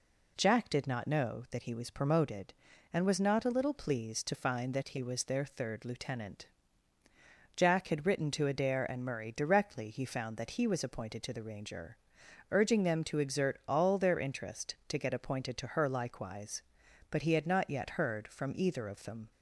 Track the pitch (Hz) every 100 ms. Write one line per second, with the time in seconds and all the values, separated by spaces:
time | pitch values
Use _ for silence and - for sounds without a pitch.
0 | _ _ _ - 190 240 - 147 135 120
1 | 113 151 120 117 120 120 - 117 120 -
2 | 139 165 147 104 95 - - - _ 170
3 | 185 185 202 214 247 240 277 285 - 131
4 | 110 110 - - 135 123 127 135 - 139
5 | 123 127 - 135 143 - 117 110 120 123
6 | - 123 104 - - _ _ _ _ _
7 | _ _ - - - - 175 185 - 156
8 | 160 196 151 135 143 135 135 131 127 127
9 | 127 117 110 117 147 196 196 - 107 120
10 | 127 127 113 110 117 - 240 185 127 -
11 | 110 113 - 117 110 104 107 95 82 -
12 | _ _ - - - 190 214 226 180 160
13 | 156 151 139 135 139 - - 143 185 196
14 | 185 170 135 - 95 - - - _ 147
15 | 131 123 - 135 127 120 - - 143 131
16 | 120 - 95 101 104 - _ _ - -
17 | - 156 151 160 156 190 - 139 - -
18 | 143 107 - - 139 - 185 147 104 101
19 | - 113 110 _